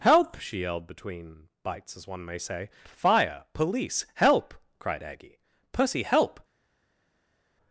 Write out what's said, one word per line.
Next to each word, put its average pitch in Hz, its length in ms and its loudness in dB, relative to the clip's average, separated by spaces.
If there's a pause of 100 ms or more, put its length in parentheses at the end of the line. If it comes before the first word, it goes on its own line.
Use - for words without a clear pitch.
Help!" 302 380 6
she - 220 -6
yelled, 85 260 -4
between 85 600 -12 (120)
bites, - 340 -8
as 87 120 -16
one 92 180 -8
may 87 140 -8
say! 92 320 -8 (160)
"Fire! 160 680 0
Police!" 180 500 -4 (120)
"Help!" - 360 2 (260)
cried 80 240 -6
Aggie. - 360 -16 (340)
"Percy, 156 300 0
help!" - 360 2 (1300)